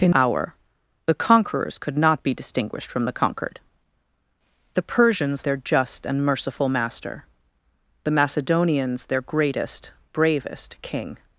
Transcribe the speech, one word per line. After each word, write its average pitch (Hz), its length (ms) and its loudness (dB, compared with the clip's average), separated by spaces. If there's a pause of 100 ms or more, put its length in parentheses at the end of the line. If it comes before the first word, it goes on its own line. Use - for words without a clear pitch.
In 175 140 4
hour 117 400 2 (500)
the 165 80 2
conquerors - 640 2
could 143 220 -4
not 160 240 4
be 135 100 0
distinguished - 580 -4
from 120 140 -2
the 123 80 -2
conquered; - 480 -2 (1120)
the 185 80 0
Persians 180 640 0
their 139 120 0
just 131 520 -2
and 139 180 0
merciful 139 420 0
master; 123 600 -4 (800)
the 156 60 0
Macedonians 147 920 2
their 131 160 -2
greatest, 143 720 -4 (200)
bravest - 680 -2
king. 104 380 -8 (200)